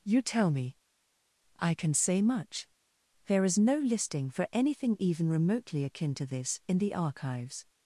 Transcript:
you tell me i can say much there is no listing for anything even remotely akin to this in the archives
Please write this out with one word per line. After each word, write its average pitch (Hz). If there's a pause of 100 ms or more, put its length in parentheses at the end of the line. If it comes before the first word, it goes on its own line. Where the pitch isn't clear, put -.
you 220
tell 226
me 131 (840)
i 170
can 156
say 185
much 214 (600)
there 196
is 190
no 247
listing 220
for 175
anything 254
even 165
remotely 160
akin 139
to 143
this 131
in 185
the 202
archives 135 (200)